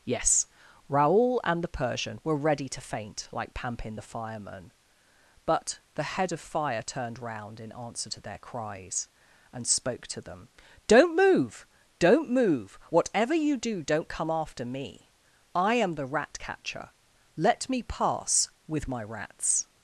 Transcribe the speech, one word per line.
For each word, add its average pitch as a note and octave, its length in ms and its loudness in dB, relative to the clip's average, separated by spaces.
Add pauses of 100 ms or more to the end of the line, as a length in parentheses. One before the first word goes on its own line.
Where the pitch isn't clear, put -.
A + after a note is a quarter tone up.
Yes, - 420 2 (420)
Raoul F#3 540 6
and E3+ 200 0
the E3+ 40 -4
Persian A2+ 560 -4
were D#3 120 2
ready C#3+ 340 2
to - 120 -10
faint, - 500 -8
like A2+ 220 -6
Pampin A#2 440 -6
the G#2+ 60 -10
fireman. G#2 720 -10 (760)
But - 340 0 (160)
the D3+ 80 -4
head F#3 280 -2
of D#3+ 80 -6
fire C#3 420 -2
turned A#2+ 400 -8
round A2 380 -10
in A2 120 -14
answer A#2 380 -10
to - 120 -10
their G2+ 160 -12
cries, G2+ 720 -8 (440)
and A#2+ 160 -8
spoke - 400 -2
to - 140 -10
them: F#2+ 260 -16 (400)
"Don't D#4+ 280 8
move! E4 500 4 (340)
Don't B3+ 300 6
move!... F3+ 480 2 (140)
Whatever G3+ 420 2
you D4 240 2
do, A3 240 -4
don't D3+ 280 0
come D#3+ 200 -4
after D#3 360 -4
me!... B2+ 440 -10 (460)
I G3 200 4
am G3 200 2
the C#3+ 100 -4
rat C#3+ 340 -4
catcher!... - 520 -10 (460)
Let - 320 2
me B3+ 140 -2
pass, - 680 -2 (180)
with D#3 220 -4
my A#2+ 160 -6
rats! - 640 -4 (140)